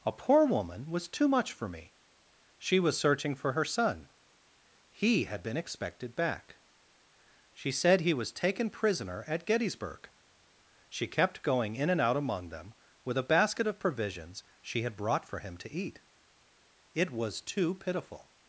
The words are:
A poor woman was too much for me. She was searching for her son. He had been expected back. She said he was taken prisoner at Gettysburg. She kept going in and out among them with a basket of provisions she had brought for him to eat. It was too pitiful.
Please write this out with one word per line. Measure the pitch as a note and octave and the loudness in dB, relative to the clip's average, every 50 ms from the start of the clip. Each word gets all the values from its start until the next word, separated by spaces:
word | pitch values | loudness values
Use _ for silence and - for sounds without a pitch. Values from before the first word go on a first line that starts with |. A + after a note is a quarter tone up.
| _ | _
A | A#2 | -2
poor | - - - - C4+ D#4 D#4 | -2 -2 4 6 8 8 8
woman | C4+ F#3+ A2+ F#2+ E2 F2 F#2+ C3+ D#3+ | 6 4 2 0 -2 -6 -10 -8 -4
was | E3 F3 - | -4 -4 -4
too | - - - D4 | -4 0 2 4
much | C#4+ C4+ C4 - - - | 4 4 4 2 0 -6
for | - A#2+ F#2+ | -6 -6 -6
me. | E2+ E2 E2+ - _ _ _ _ _ _ _ _ _ _ _ _ _ | -6 -10 -14 -18 _ _ _ _ _ _ _ _ _ _ _ _ _
She | _ - - F#3 F#3+ | _ -2 2 2 4
was | F3 D#3 C#3 | 4 2 0
searching | - - C#3+ C#3+ C#3+ - D3 C3+ | 4 4 4 4 4 0 -4 -4
for | - - C#3 B2 | -2 -2 -2 0
her | D#3 D3+ | 0 -2
son. | - - - A#3 G3 G2+ D#2+ C#2+ - _ _ _ _ _ _ _ _ _ _ _ _ _ _ _ _ | 0 0 0 0 0 0 -4 -10 -20 _ _ _ _ _ _ _ _ _ _ _ _ _ _ _ _
He | _ - G3 A3+ A#3+ D#3+ G#2 | _ 0 2 2 4 2 2
had | - G#2+ G2 F2+ | 0 -4 -6 -4
been | A2+ A#2 | -4 -4
expected | D#3 E3+ - - - G2+ F2 - _ B2+ A#2 A#2 | -4 -6 -6 -8 -8 -8 -8 -6 _ -12 -8 -2
back. | - E3+ D#3+ G2+ - - - - - _ _ _ _ _ _ _ _ _ _ _ _ _ _ _ _ _ _ _ | -2 0 0 -2 -4 -8 -18 -20 -20 _ _ _ _ _ _ _ _ _ _ _ _ _ _ _ _ _ _ _
She | - - C#3 | -8 -6 -4
said | C3 - - F3 F#3 F#3 | -4 2 6 6 6 6
he | D#3 F3 D#3+ | 4 0 0
was | B2+ A2+ - | 0 -2 -4
taken | - - - F#3 G3 - A#3 G#3+ | -4 -2 -2 -2 0 0 -4 -4
prisoner | - - - G#3+ F#3+ - G#2+ F#2 F2+ G2+ G#2+ | -2 0 0 0 0 0 -4 -6 -6 -8 -4
at | - D3+ E3+ - | -4 -4 -4 0
Gettysburg. | - G#3+ A3+ A#3+ F#3 - - - E2 - - - - _ _ _ _ _ _ _ _ _ _ _ _ _ _ _ _ | 0 0 0 0 -2 -4 -6 -8 -10 -10 -12 -18 -20 _ _ _ _ _ _ _ _ _ _ _ _ _ _ _ _
She | - - A#2+ | -6 -6 -6
kept | - - - C#3+ - - - - | -2 2 2 2 2 0 -4 -2
going | D3+ C3 B2+ A2+ G#2 | 0 2 2 0 -2
in | A2 C3 C#3+ E3+ | -2 -2 0 2
and | F#3 E3 | 2 2
out | B2+ A#2 B2+ | 4 2 2
among | C#3+ D3 B2+ G#2 F#2 F2+ E2 | 2 0 -2 -2 -4 -6 -8
them | E2 D#2+ D#2 G2+ - _ _ _ _ _ _ | -12 -12 -14 -16 -20 _ _ _ _ _ _
with | C3 A#2+ | -2 -2
a | C3 | -2
basket | B2+ - D#3+ E3+ G#3 G#3+ - - A3+ | 2 4 4 4 4 2 0 -2 -2
of | G#3+ G3+ - | -2 -2 0
provisions | - F#3 C3+ A2+ G#2+ G2+ F2+ F2 D#2+ E2 F#2+ - - _ - _ | -2 -2 0 0 -4 -4 -4 -8 -12 -12 -14 -16 -18 _ -20 _
she | - - - A#2+ | -14 -4 -4 -2
had | A2 A#2+ G#2+ | -2 -2 -4
brought | G2+ G#2 G#2+ B2+ E3 - | -2 0 0 0 0 -2
for | - - F2 | -6 -10 -10
him | - G2 F2 F2 | -8 -10 -12 -10
to | - F2 | -12 -8
eat. | - E3+ G3+ - - - _ _ _ _ _ _ _ _ _ _ _ _ _ _ _ _ _ _ _ | -8 -6 -6 -6 -10 -14 _ _ _ _ _ _ _ _ _ _ _ _ _ _ _ _ _ _ _
It | D#3 F3+ E3 | -2 -2 0
was | B2+ A2+ A#2 G#2+ G2 - | 0 -2 -2 -2 -4 -6
too | - - - G3+ F3+ D#3+ F#3+ | -10 -4 0 0 0 0 0
pitiful. | F#3 - F#3 F3 - - - - - - _ _ _ _ | -2 -4 -4 -4 -4 -6 -8 -18 -18 -18 _ _ _ _